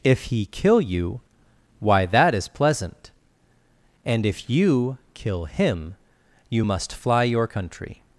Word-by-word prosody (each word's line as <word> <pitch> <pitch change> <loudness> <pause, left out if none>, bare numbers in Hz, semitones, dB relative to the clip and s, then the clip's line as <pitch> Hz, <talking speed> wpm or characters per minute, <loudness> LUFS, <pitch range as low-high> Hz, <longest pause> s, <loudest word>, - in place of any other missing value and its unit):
If 130 -2 +3
he 110 -4 -3
kill 220 +5 +4
you, 90 - -4 0.6
why 100 -3 +4
that - - +5
is - - -3
pleasant; 140 - -2 0.9
and 115 -2 0
if 105 +3 -4
you 130 -5 +2 0.2
kill 90 -6 -6
him, 80 +3 -2 0.5
you 115 -1 0
must 100 -3 -2
fly 120 -1 +1
your 115 -1 +1
country. 100 -6 -10
115 Hz, 130 wpm, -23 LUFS, 95-125 Hz, 0.9 s, that